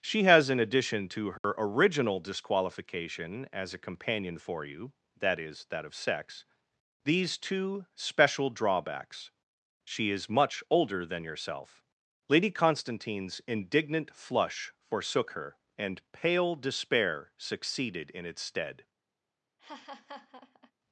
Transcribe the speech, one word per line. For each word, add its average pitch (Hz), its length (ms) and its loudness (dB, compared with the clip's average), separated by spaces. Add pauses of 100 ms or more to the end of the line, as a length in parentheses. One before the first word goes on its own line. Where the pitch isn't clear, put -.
She 220 200 2
has, 165 260 10
in 131 100 4
addition 113 500 2
to 104 240 -2
her 101 260 -2
original 113 600 2
disqualification 90 1300 -4
as 92 220 -6
a 87 60 -14
companion 92 580 -4
for 80 260 -6
you 80 280 -12 (220)
(that 92 240 0
is, 78 300 -10
that 80 160 -6
of 76 80 -14
sex), - 500 -6 (600)
these 170 340 0
two 190 560 -4
special - 560 4
drawbacks: 90 800 -2 (560)
she 107 240 -2
is 98 180 -4
much 131 440 2
older 98 340 2
than 85 180 -6
yourself' 78 600 -10 (460)
Lady 175 200 6
Constantine's 110 960 -2
indignant 143 720 -2
flush - 580 -2 (160)
forsook - 440 -2
her, 73 240 -10 (200)
and 95 240 -4 (120)
pale 175 420 0
despair 113 840 -2
succeeded 92 760 -6
in 90 140 -12
its 85 160 -10
stead. 76 440 -6 (2000)